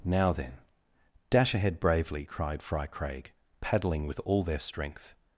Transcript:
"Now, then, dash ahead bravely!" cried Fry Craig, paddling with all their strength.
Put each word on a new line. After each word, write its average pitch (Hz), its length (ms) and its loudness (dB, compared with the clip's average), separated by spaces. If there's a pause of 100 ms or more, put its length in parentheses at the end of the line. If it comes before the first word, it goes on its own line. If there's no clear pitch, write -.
"Now, 90 300 4
then, 65 240 -6 (720)
dash 127 240 6
ahead 95 260 0
bravely!" 80 460 2
cried 76 400 -6
Fry 76 240 -4
Craig, 69 460 -8 (260)
paddling 85 480 0
with - 140 -6
all 98 240 2
their 78 140 -2
strength. - 540 -6 (240)